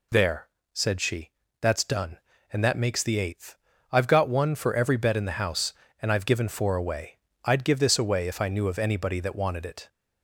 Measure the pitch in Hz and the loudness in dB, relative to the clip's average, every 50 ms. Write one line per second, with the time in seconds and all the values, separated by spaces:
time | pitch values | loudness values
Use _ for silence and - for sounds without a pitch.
0 | _ _ - 110 98 87 78 - - _ _ _ _ _ _ - - 110 98 92 | _ _ 2 4 4 4 0 -4 -10 _ _ _ _ _ _ -4 -2 -2 -2 -2
1 | - - 104 85 80 _ _ _ _ _ _ _ - 113 110 - - - - 104 | -4 -4 -6 -6 -10 _ _ _ _ _ _ _ 0 2 2 2 -2 -2 -2 -4
2 | 92 82 80 - _ _ _ _ _ _ - 107 107 120 - - 120 123 113 - | -4 -6 -10 -18 _ _ _ _ _ _ -2 0 2 2 2 0 -2 -2 -2 -2
3 | - 120 110 104 95 85 85 _ - - - _ _ _ _ _ _ _ - 127 | -2 0 0 0 0 -2 -6 _ -18 -20 -20 _ _ _ _ _ _ _ 2 2
4 | 123 120 156 156 156 131 120 135 143 151 151 - - 123 - 120 120 147 135 117 | 4 6 6 4 6 4 2 2 2 0 -2 0 0 0 2 2 2 2 2 2
5 | 117 117 107 107 101 95 85 110 104 87 82 - - - - _ _ _ _ _ | 2 0 0 0 -2 -2 -2 -2 -4 -2 -2 -4 -4 -6 -8 _ _ _ _ _
6 | - 110 107 104 98 - 123 113 117 101 - - 107 101 92 90 90 87 78 73 | 0 0 0 0 2 2 2 2 2 -4 -2 -2 0 0 0 0 -2 -2 -4 -6
7 | 80 - _ _ _ _ _ _ - 123 127 139 127 156 147 131 143 127 - - | -8 -14 _ _ _ _ _ _ 0 0 0 2 2 0 2 2 4 2 2 0
8 | 117 101 104 92 87 90 - - 107 95 98 104 104 95 90 104 107 107 107 98 | 0 0 0 0 0 -4 -2 -2 -2 -2 0 0 -2 -2 -2 -2 0 0 0 0
9 | 95 95 92 90 87 95 - 98 98 95 87 85 85 87 - - - _ _ _ | -2 -2 -2 -2 -4 -4 -4 -4 -4 -4 -4 -4 -8 -10 -12 -14 -18 _ _ _
10 | _ _ _ _ | _ _ _ _